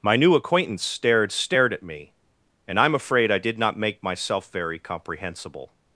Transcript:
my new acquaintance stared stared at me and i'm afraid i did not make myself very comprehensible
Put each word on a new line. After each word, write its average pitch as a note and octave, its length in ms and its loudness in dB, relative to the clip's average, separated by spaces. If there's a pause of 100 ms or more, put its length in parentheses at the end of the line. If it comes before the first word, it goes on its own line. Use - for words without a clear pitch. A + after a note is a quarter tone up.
my G#2+ 120 4
new D#3+ 180 6
acquaintance D3+ 500 0
stared A2 480 2
stared C3 420 2
at - 100 -10
me D2+ 300 -14 (540)
and G2 120 0
i'm D3+ 160 4
afraid A#2+ 340 2
i G2+ 80 4
did A2+ 220 -4
not A2 180 0
make G#2+ 240 -4
myself G2 500 -4
very E2 280 -6
comprehensible E2 960 -12 (200)